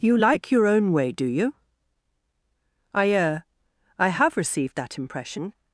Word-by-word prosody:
"You 235 +1 +5
like 225 +8 +3
your 235 -5 +4
own 205 -3 +3
way, 130 -5 +1
do 130 - -4
you? 195 - -1 1.4
I 200 0 +3
er 165 -5 0 0.5
I 185 - +3
have 280 - +2
received 145 -7 -2
that 125 - -8
impression." 135 - -9
185 Hz, 145 wpm, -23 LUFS, 140-220 Hz, 1.4 s, You